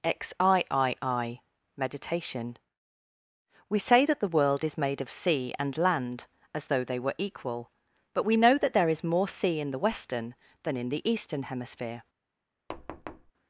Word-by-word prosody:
XIII. 130 -9 +1 0.3
MEDITATION. 130 -3 -4 1.1
We 210 - +2
say 245 +7 +6
that 305 -1 +1
the 205 -4 -1
world 140 -1 +3
is 155 0 -2
made 140 -2 -1
of 130 - -5
sea 135 -9 0
and 140 0 -3
land, 135 -9 0 0.3
as 150 - -5
though 130 -3 +1
they 125 0 -4
were 135 +2 -2
equal; 120 -12 -6 0.4
but - - +1
we 220 +2 +3
know 240 +5 +7
that 280 - +1
there 180 -6 +5
is 160 - 0
more 175 +4 +1
sea 175 -6 0
in 145 -2 -4
the 130 - -6
Western 120 - -2 0.3
than 155 -5 -3
in 125 0 -4
the 150 +2 -3
Eastern 215 -10 -1
hemisphere. 120 -2 -8
145 Hz, 150 wpm, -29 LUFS, 125-185 Hz, 1.1 s, know